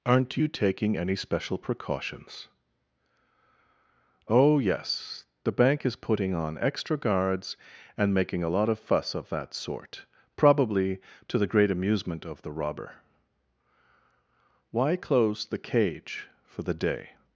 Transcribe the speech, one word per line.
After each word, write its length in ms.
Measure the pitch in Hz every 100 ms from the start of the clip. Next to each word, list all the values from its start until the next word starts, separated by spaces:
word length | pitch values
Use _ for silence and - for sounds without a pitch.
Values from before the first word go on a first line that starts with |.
"Aren't 300 | 123 127 127
you 120 | - 156
taking 500 | - 101 95 107 104
any 180 | 90
special 420 | 95 - 82 - 92
precautions?" 880 | - 120 - 69 - - - - - _ _ _ _ _ _ _ _ _ _ _ _ _ _ _ _ _ -
"Oh, 300 | 117 143 151
yes, 680 | 107 78 - - - - _ _
the 80 | 120
bank 340 | 107 127 147
is 100 | 131
putting 380 | - - 107 95
on 240 | 87 78 80
extra 400 | 131 - - 151
guards 580 | 117 95 95 95 - - - - -
and 180 | - 101
making 300 | 98 92 90
a 60 | 85
lot 200 | 92 107
of 100 | 110
fuss 340 | - 85 -
of 160 | 82 -
that 240 | 78 67
sort, 520 | - - 67 - - - _ _
probably 640 | - 147 147 117 98 95 92 - - -
to 100 | 117
the 100 | 101
great 220 | 107 101
amusement 560 | 90 95 107 - 82
of 160 | 85 76
the 100 | 78
robber." 440 | 76 76 76 - - _ _ _ _ _ _ _ _ _ _ _ _ _ _ _ _ _
"Why 240 | 110 139
close 500 | 180 - 131 110 107
the 140 | - -
cage 680 | - 120 98 78 - - - _
for 180 | _ -
the 100 | 87
day?" 380 | 80 87 62 50 _ _